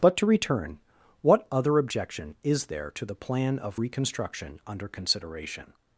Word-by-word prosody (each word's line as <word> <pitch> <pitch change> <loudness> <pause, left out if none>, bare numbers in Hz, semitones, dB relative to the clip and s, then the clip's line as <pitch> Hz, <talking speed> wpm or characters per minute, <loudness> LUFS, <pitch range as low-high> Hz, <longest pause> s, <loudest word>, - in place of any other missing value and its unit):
But 180 +1 +8
to - - +3
return: 215 0 +2 0.4
what 220 - +7
other 145 +3 +3
objection 110 - -2
is 145 -1 +1
there 75 - -7
to - - -7
the 100 - -9
plan 130 +4 -1
of 105 +1 -8
reconstruction 115 - -4
under 100 -1 -9
consideration? 80 -5 -3
125 Hz, 150 wpm, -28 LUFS, 95-145 Hz, 0.4 s, But